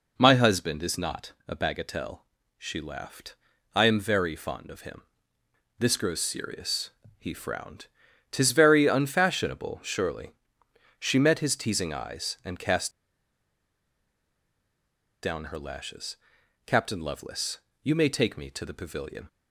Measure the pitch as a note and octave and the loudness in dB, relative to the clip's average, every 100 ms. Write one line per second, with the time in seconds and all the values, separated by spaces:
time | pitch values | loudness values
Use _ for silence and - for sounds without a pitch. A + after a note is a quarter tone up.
0 | _ _ C3 C3 A#2 F#2 D#2+ D2+ E2+ - | _ _ 6 8 6 4 -2 -4 -4 -2
1 | E2+ D2+ - _ - E2 D#2+ D2+ D#2+ E2 | -4 -6 -14 _ -12 -4 -2 -2 -6 -6
2 | B1 - _ _ _ _ - D#2+ D2+ C#2 | -8 -12 _ _ _ _ -8 -8 -8 -10
3 | - - - - _ _ _ G2+ A2+ G#2+ | -10 -14 -20 -20 _ _ _ 4 4 4
4 | F#2+ G2+ F2 D2+ - C2+ - - - - | 2 2 2 -4 -8 -8 -10 -14 -14 -16
5 | _ _ _ _ _ _ _ _ A#2+ - | _ _ _ _ _ _ _ _ 0 0
6 | G2 D#2+ - - - - - - - _ | -2 -2 -6 -6 -10 -10 -6 -6 -6 _
7 | - _ - - - A#1 - - - _ | -20 _ -10 -8 -8 -8 -10 -18 -20 _
8 | _ _ _ - C3 B2 D3+ D3+ C#3+ B2 | _ _ _ 0 4 8 8 8 6 4
9 | C#3+ - F#3 - D#2 C2 - - - - | 2 2 0 0 -4 -6 -10 -10 -6 -2
10 | F2+ A1+ - _ _ _ _ _ _ _ | -2 -4 -12 _ _ _ _ _ _ _
11 | - C3 D3 D#3+ D3 - A2+ G2+ E2+ C#2+ | 0 4 6 4 0 -2 -2 -2 -2 -4
12 | A1+ - - - - F#2 - F2+ - _ | -8 -8 -8 -8 -10 -6 0 0 0 _
13 | _ _ _ _ _ _ _ _ _ _ | _ _ _ _ _ _ _ _ _ _
14 | _ _ _ _ _ _ _ _ _ _ | _ _ _ _ _ _ _ _ _ _
15 | _ _ F#2 D#2+ D#2 D#2+ C#2+ C2+ - - | _ _ -6 -6 -8 -10 -10 -10 -12 -12
16 | - - _ _ _ _ - A#2+ - F#2+ | -14 -14 _ _ _ _ 0 0 2 -8
17 | D2+ C#2+ - - - - _ _ - D#3 | -6 -8 -10 -8 -8 -8 _ _ -2 2
18 | D3 C#3 A2 - C2+ - - D2+ E2+ D2+ | 2 2 -2 -2 -12 -10 -12 -10 -8 -8
19 | C#2 - E2 _ _ | -8 -12 -16 _ _